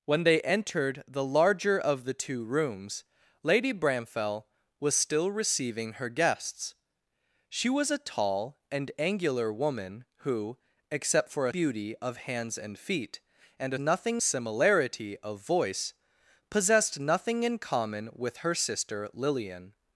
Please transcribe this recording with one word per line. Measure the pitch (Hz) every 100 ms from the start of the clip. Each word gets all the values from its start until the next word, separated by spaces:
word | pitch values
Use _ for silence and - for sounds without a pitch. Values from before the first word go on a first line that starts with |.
When | - 151
they | 170 160
entered | - 202 208 165 135 131 -
the | 135
larger | 135 147 180 196 202 196
of | 143 139
the | 123
two | 127 - 127
rooms | 110 143 151 98 101 - _ _ _ _
Lady | 147 214 262
Bramfell | 202 156 127 117 117 104 107 - _ _ _
was | 143
still | - - 151 185
receiving | 202 214 - 123 110 113
her | 107 123
guests. | 120 165 110 - - - _ _ _ _ _ _ _ _
She | - 240
was | 277 294
a | 285
tall | - - 101 98 120 - _
and | 143 139 -
angular | 160 208 165 127 113
woman, | 107 151 123 92 104 - _
who, | 143 117 107 127 _ _ _
except | 147 - 160 -
for | - 127
a |
beauty | 175 156 110 104 113
of | 123 117
hands | - 123 117 -
and | 107 101
feet | - 180 107 - _ _ - _
and | 131
a | 131
nothing | 147 180 233 233
similarity | - 131 113 110 175 196 127 - 107 101
of | 107 104
voice, | - 175 107 95 - _ _ _ _ _ _
possessed | 208 202 220 - 147
nothing | 143 180 - 233
in | 233 233
common | - 127 110 107 113
with | - 120 -
her | 165
sister | 170 - 104 - 104 104
Lillian. | 110 135 135 101 90 92 _ _